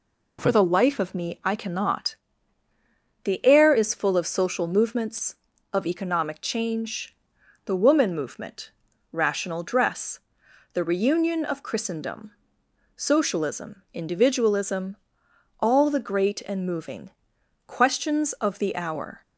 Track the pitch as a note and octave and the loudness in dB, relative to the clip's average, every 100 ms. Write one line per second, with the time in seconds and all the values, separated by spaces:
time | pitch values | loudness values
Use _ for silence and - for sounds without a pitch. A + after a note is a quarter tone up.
0 | _ _ _ - A3+ A#3 F3+ F3+ C4 C#4 | _ _ _ -2 2 4 4 4 4 2
1 | F3+ F3+ E3+ - F#3+ G#3+ F#3+ F3 G3 - | -4 -4 -6 -6 -4 -4 -4 -2 -2 -2
2 | - - _ _ _ _ _ _ _ _ | -6 -10 _ _ _ _ _ _ _ _
3 | _ _ - F#3+ B3+ D4 D4+ B3+ G#3+ - | _ _ -4 2 6 8 8 4 0 0
4 | G3 F3+ E3 - F#3 - E3+ F#3+ A3+ A#3+ | 0 0 0 -2 -2 0 0 2 2 -2
5 | A3 - - - _ _ _ G3 F3 F3 | -6 -6 -10 -10 _ _ _ -4 -4 -6
6 | F#3 F3 D#3 D#3 - A3+ A3+ A3+ A3+ - | -2 -2 -2 -6 -6 -4 -2 -2 -4 -8
7 | - _ _ _ _ _ - F#3+ A3 D#4 | -12 _ _ _ _ _ -4 4 6 6
8 | G#3+ E3 B2+ - G#2+ - - _ _ _ | 4 0 -6 -8 -12 -12 -20 _ _ _
9 | _ D#3+ D3 - F3+ E3+ E3+ B3 G3+ - | _ 0 0 0 -6 -6 -2 0 0 -2
10 | - - _ _ _ - _ F3+ E3 F3+ | -14 -14 _ _ _ -20 _ -4 -2 0
11 | A#3 E4 E4 E4 D#4 C#4 - G#3+ - E3 | 2 2 0 -2 -4 -6 -6 -6 -6 -8
12 | C#3 - G#3+ _ _ _ _ _ _ - | -8 -10 -16 _ _ _ _ _ _ -12
13 | - D4+ D4 E3+ D3+ - - - _ - | 0 2 2 -2 -4 -6 -14 -16 _ -10
14 | E3 E3+ C4 C4+ A3 G3+ G3 F#3+ F#3+ G3 | -6 2 2 4 0 0 -2 -6 -6 -12
15 | _ _ _ _ _ _ A3 C4 D4 C#4+ | _ _ _ _ _ _ 2 4 4 0
16 | G#3+ G3 G3 G3+ - F#3+ F#3 E3+ D3 G#2 | -2 0 0 0 -6 -4 -2 -4 -6 -12
17 | C#2 _ _ _ _ _ _ - B3 - | -14 _ _ _ _ _ _ 2 2 2
18 | D#4 D4+ D4+ - G#3 - G3 - E3+ D#3 | -2 -2 -2 -2 -4 -2 -4 -4 -6 -6
19 | - - _ | -8 -12 _